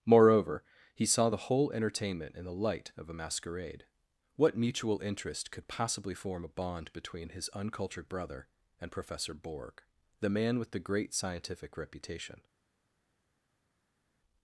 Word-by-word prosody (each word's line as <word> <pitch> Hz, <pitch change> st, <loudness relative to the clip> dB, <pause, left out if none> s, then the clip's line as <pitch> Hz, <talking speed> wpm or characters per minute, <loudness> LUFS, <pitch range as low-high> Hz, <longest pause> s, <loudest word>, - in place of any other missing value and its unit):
Moreover, 110 Hz, -2 st, +10 dB, 0.3 s
he 110 Hz, -, +2 dB
saw 115 Hz, +1 st, +7 dB
the 105 Hz, -3 st, 0 dB
whole 140 Hz, +3 st, +4 dB
entertainment 105 Hz, -6 st, -2 dB
in 85 Hz, -, -11 dB
the 90 Hz, -, -7 dB
light 105 Hz, +3 st, -1 dB
of 80 Hz, -, -12 dB
a -, -, -9 dB
masquerade. 85 Hz, +2 st, -5 dB, 0.5 s
What 160 Hz, -1 st, +6 dB
mutual 115 Hz, -3 st, +1 dB
interest 100 Hz, 0 st, -4 dB
could -, -, -12 dB
possibly 105 Hz, -5 st, -1 dB
form 90 Hz, -2 st, -6 dB
a -, -, -11 dB
bond 85 Hz, 0 st, -6 dB
between 85 Hz, -2 st, -9 dB
his 90 Hz, -2 st, -5 dB
uncultured 100 Hz, -1 st, -6 dB
brother -, -, -7 dB, 0.3 s
and -, -, -10 dB
Professor -, -, -5 dB
Borg, -, -, -11 dB, 0.4 s
the 105 Hz, -, +2 dB
man 115 Hz, +4 st, +3 dB
with 115 Hz, -, -5 dB
the 100 Hz, -, -3 dB
great 100 Hz, +4 st, -1 dB
scientific 90 Hz, -3 st, -4 dB
reputation? -, -, -9 dB
100 Hz, 140 wpm, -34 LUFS, 90-110 Hz, 0.5 s, Moreover